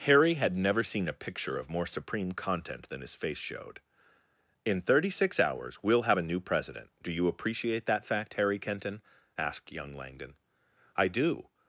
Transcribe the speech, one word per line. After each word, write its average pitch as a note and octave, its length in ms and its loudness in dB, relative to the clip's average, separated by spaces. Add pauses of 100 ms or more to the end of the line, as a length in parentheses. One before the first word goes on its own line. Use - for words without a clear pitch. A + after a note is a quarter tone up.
Harry D3 280 8
had A2 240 0
never G2+ 260 2
seen G2+ 240 -2
a D2+ 140 -6
picture C2+ 380 -4
of C#2 100 -10
more E2+ 160 0
supreme F#2 460 -4
content E2 580 -4
than C2+ 120 -8
his C2 120 -10
face - 240 -4
showed. - 420 -10 (880)
"In G2 160 2
thirty D#3 300 4
six - 280 0
hours C2 440 0
we'll A#2 260 6
have G2+ 80 6
a E2+ 140 0
new F2 100 0
President, C#2+ 500 -4 (140)
do F2 80 -4
you F2 160 2
appreciate A2+ 580 -2
that G#2+ 200 0
fact, G#2+ 300 -4
Harry G2+ 240 2
Kenton?" G#2 420 -6 (360)
asked D#2 360 -6
young D2 200 -10
Langdon. C2+ 420 -12 (600)
"I F#2+ 140 2
do B2+ 400 -2 (180)